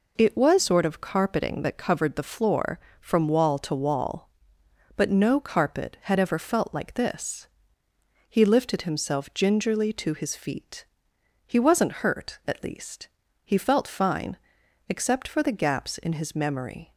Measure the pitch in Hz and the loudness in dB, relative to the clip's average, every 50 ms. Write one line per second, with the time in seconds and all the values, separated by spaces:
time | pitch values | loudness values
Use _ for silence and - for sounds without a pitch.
0 | _ _ _ - 226 - - 226 247 302 359 381 - - 180 175 165 160 156 - | _ _ _ 2 2 2 4 4 4 6 6 4 4 4 2 2 2 0 -4 -6
1 | - - - 190 190 196 - 165 - - - - - 147 - - - - 175 - | -16 -2 0 0 0 2 0 -2 -2 -2 -4 -4 -4 -4 -6 -4 -2 0 0 2
2 | 160 151 139 - 143 - - - 220 214 170 127 - - - - - - _ _ | 2 0 0 -4 -8 -8 -4 0 0 2 2 0 0 -4 -6 -10 -14 -20 _ _
3 | - - - 170 160 151 151 160 160 156 143 139 - - 156 135 139 143 147 127 | -6 0 0 2 2 2 4 4 4 2 2 -2 -2 -4 -4 -2 0 0 0 0
4 | - - - 170 - _ _ _ _ _ _ _ _ _ _ _ _ _ - - | -2 -4 -6 -10 -14 _ _ _ _ _ _ _ _ _ _ _ _ _ 0 0
5 | 202 - 196 196 202 233 269 285 - - - 175 151 - _ - - - - _ | 2 4 4 4 4 4 4 2 0 0 0 0 0 0 _ -6 -8 -8 -12 _
6 | - - 196 190 190 - 165 160 - - - 226 - - - 151 - - - - | -2 0 2 2 2 2 0 -6 -4 -2 -2 -2 -2 -2 -6 -8 -8 -6 -4 -2
7 | 247 - - - - - - - - _ _ _ _ _ _ _ _ _ _ _ | -2 -2 -4 -6 -8 -10 -10 -12 -16 _ _ _ _ _ _ _ _ _ _ _
8 | _ _ _ _ _ _ - 226 220 202 214 254 247 - - - - 175 151 151 | _ _ _ _ _ _ 4 4 6 6 6 4 2 0 -8 -6 -4 -4 -4 -4
9 | - - 147 139 143 - _ - 190 196 208 214 - 226 220 214 214 214 214 - | -4 -4 -4 -4 -4 -8 _ 0 2 2 2 2 2 0 0 0 -2 -2 -4 -4
10 | - 160 156 - 156 - - - - 147 - - _ _ - - - _ _ _ | -4 -4 -4 -4 -6 -8 -8 -8 -8 -8 -8 -8 _ _ -20 -20 -20 _ _ _
11 | _ _ _ _ _ _ _ _ _ _ - 240 233 302 349 - - - - - | _ _ _ _ _ _ _ _ _ _ -2 2 4 4 4 4 2 0 0 -2
12 | - 190 - - - - - - _ - - - - - - - - - - - | -2 -2 -2 -4 -8 -14 -18 -10 _ -6 -6 -6 -8 -10 -10 -10 -14 -16 -16 -16
13 | - _ _ _ _ _ _ _ _ _ 202 190 - - 269 285 - - - - | -18 _ _ _ _ _ _ _ _ _ -2 0 2 2 2 2 0 -4 -2 -2
14 | 190 185 - 80 - - - _ _ _ _ _ _ _ _ _ _ - 185 - | 0 0 0 -2 -6 -8 -10 _ _ _ _ _ _ _ _ _ _ -10 -6 -4
15 | - - 247 254 - - - 302 302 294 220 - 160 147 139 - - - - - | 0 0 0 0 -2 -4 -2 0 0 0 -2 0 0 0 0 -2 -4 -8 -12 -6
16 | - 165 160 147 160 - - 156 147 147 143 131 127 117 - - 160 _ _ | -4 -4 -4 -2 -6 -6 -4 -2 -2 -2 -2 -4 -6 -10 -12 -14 -18 _ _